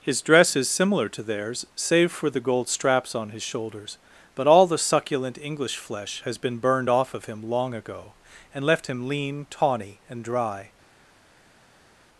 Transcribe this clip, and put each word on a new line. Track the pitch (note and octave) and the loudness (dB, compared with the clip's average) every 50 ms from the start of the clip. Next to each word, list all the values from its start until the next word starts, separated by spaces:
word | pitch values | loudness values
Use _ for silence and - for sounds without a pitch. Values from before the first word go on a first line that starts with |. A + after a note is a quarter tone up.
His | _ - C3 - - | _ -2 -4 -2 4
dress | - D#3 E3 F3 - - | 8 8 8 8 6 2
is | C#3+ B2+ | 0 0
similar | - - - F#3 G3 G#3 D#3+ A2 G2+ | 0 0 0 2 2 2 0 -2 -2
to | - - | -6 -10
theirs, | A2 G#2+ G#2+ G#2 G#2 A2+ B2 - - _ _ | -6 -6 -6 -4 -6 -8 -8 -10 -12 _ _
save | - - - E3 E3+ E3+ E3+ | -8 -2 2 4 4 4 2
for | - - - D3 | 0 -2 -4 -2
the | B2 C3+ | -2 0
gold | A#2 C3 B2+ B2+ A#2 | 0 0 0 0 0
straps | - - - - C3+ C3 B2+ - - - | -2 -4 0 2 2 2 2 0 -2 -8
on | A#2+ A2 G#2 | -8 -8 -8
his | A2 A2 - | -10 -10 -10
shoulders, | - - A#2+ A2 A2 G#2+ G#2 G#2 - - _ _ _ - - - _ _ | -8 -6 -6 -8 -8 -10 -12 -16 -16 -18 _ _ _ -20 -20 -20 _ _
but | - C3 | 2 8
all | D3 D#3 F3+ F#3+ | 10 10 10 10
the | F3+ E3 C#3+ | 6 4 -2
succulent | - - D#3+ D3+ - - D3+ C3 C3 B2+ B2 | 0 2 2 2 2 0 -4 -4 -4 -6 -10
English | C#3+ D3 D3 D#3 D3 C3 A2+ - | -10 -10 -10 -8 -6 -6 -6 -6
flesh | - - - A#2 G#2 G2+ - - - - | -10 -10 -10 -10 -8 -8 -10 -12 -8 -8
has | C3 A#2 - | -8 -8 -4
been | - B2+ A#2+ | -4 -6 -4
burned | A#2 A2 C3 C3 C3 B2+ | 0 2 2 2 2 2
off | B2 B2 B2+ C3 - - | 2 2 2 2 0 -6
of | A2 - | -12 -10
him | - A2+ G#2+ | -10 -12 -10
long | A2 A2 A#2+ B2 B2+ C3 A#2+ | -8 -4 -2 -2 -2 -4 -6
ago, | A2 - - G2 F#2 F#2 G#2 - _ _ - - - - _ - | -10 -10 -12 -14 -14 -14 -18 -20 _ _ -20 -20 -20 -20 _ -10
and | C#3 C#3 | -4 0
left | D3+ E3 - - | 0 0 0 0
him | - C3 B2 B2 | -8 -8 -6 -6
lean, | C3 C#3+ C#3+ C#3+ C#3 C#3+ D3 C#3+ _ | -6 -4 -4 -6 -6 -8 -10 -12 _
tawny, | - - D#3+ C#3+ B2+ A2 G2 G2+ G2 _ _ | -4 0 0 0 0 -2 -6 -12 -18 _ _
and | - B2+ A#2 A2 | -16 -14 -12 -8
dry. | A2+ A#2+ B2 A#2 A2 G2+ G2 G2 - _ _ _ _ _ _ _ _ _ _ _ _ _ _ _ _ _ _ _ _ _ _ _ _ _ _ _ _ _ | -4 -2 -2 -2 -2 -6 -8 -12 -18 _ _ _ _ _ _ _ _ _ _ _ _ _ _ _ _ _ _ _ _ _ _ _ _ _ _ _ _ _